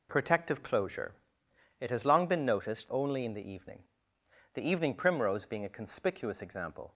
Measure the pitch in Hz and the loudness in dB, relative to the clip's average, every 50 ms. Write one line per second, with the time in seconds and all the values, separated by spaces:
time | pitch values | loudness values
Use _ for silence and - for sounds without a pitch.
0 | _ - - 143 131 - 165 165 170 - 151 - - - 127 107 98 87 - - | _ 0 0 0 4 4 4 4 4 -2 -4 -4 -2 0 0 0 0 0 -4 -8
1 | 50 - - _ _ _ _ _ _ _ _ _ _ _ _ _ 127 117 123 113 | -8 -8 -10 _ _ _ _ _ _ _ _ _ _ _ _ _ -6 -4 -4 0
2 | 104 143 147 170 180 165 180 165 143 127 110 98 - 110 110 - - - 120 131 | 6 6 6 6 6 4 2 2 4 2 2 2 0 -4 -6 -6 -6 -4 -2 0
3 | 139 143 139 131 123 113 104 104 98 98 98 90 - - - - - _ _ _ | 0 0 -2 -2 -2 -4 -6 -6 -8 -8 -10 -12 -12 -16 -18 -18 -20 _ _ _
4 | _ _ _ _ _ _ _ - - _ _ 131 120 151 190 175 165 143 123 - | _ _ _ _ _ _ _ -20 -20 _ _ -4 0 0 2 2 2 0 0 2
5 | - 180 180 143 117 98 98 107 - - 110 104 104 98 - - 107 92 - - | 2 2 4 4 2 2 0 0 -4 -6 -8 -6 -6 -8 -8 -10 -10 -10 -10 -2
6 | - 113 - - - 110 98 - 101 90 - 95 87 80 - - 60 - _ | -2 -2 -2 0 -6 -6 -4 -6 -8 -10 -8 -8 -8 -8 -8 -12 -14 -14 _